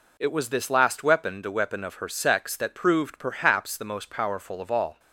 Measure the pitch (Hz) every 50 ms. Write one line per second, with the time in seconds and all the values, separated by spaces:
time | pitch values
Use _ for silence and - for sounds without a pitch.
0 | _ _ _ _ 143 143 143 156 131 113 135 123 - - 135 131 131 120 - -
1 | - 147 160 160 - 95 95 98 95 104 98 110 104 - - 101 98 92 - -
2 | - 90 - - - 147 110 - _ - - - 117 - _ - - 180 170 160
3 | 151 - - _ - 131 - - - 160 104 98 - - - - 110 107 104 101
4 | - _ - - 117 104 101 95 - - 98 92 95 92 117 120 95 78 80 _
5 | _ _